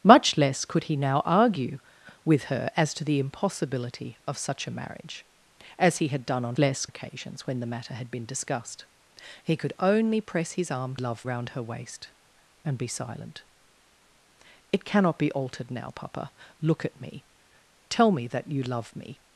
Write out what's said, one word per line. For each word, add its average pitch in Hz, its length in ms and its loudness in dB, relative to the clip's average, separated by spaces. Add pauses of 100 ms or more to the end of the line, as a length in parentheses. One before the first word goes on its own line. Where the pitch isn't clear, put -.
Much 247 340 10
less 139 280 2
could - 200 -2
he 156 100 0
now 139 300 2
argue 170 520 4 (480)
with 160 200 4
her 127 300 -2
as 156 200 2
to - 80 -8
the 143 160 0
impossibility 135 960 -4 (100)
of 143 100 -6
such - 280 -6
a 131 60 -8
marriage - 540 -12 (520)
as 175 220 6
he 160 100 2
had 127 160 -4
done 127 180 0
on 120 140 -4
less 135 280 2
occasions - 600 -14
when 131 140 -4
the 120 60 -4
matter 120 280 -8
had 120 160 -10
been 120 160 -8
discussed. - 600 -6 (580)
He 160 120 2
could - 240 -4
only 220 400 4
press 165 320 -4
his 180 180 -2
arm 131 260 -4
love 123 320 -4
round 120 280 -4
her 131 120 -6
waist, - 460 -10 (560)
and 143 120 0
be 120 100 -4
silent. 113 560 -10 (1300)
"It 190 120 -2
cannot 190 340 4
be 147 140 2
altered 127 380 -6
now, 123 200 -8
papa. - 400 -10 (300)
Look 156 240 2
at - 160 -6
me. - 240 -12 (640)
Tell 226 240 4
me 123 160 0
that 123 200 -4
you 139 140 -2
love 120 320 -6
me." - 280 -14 (140)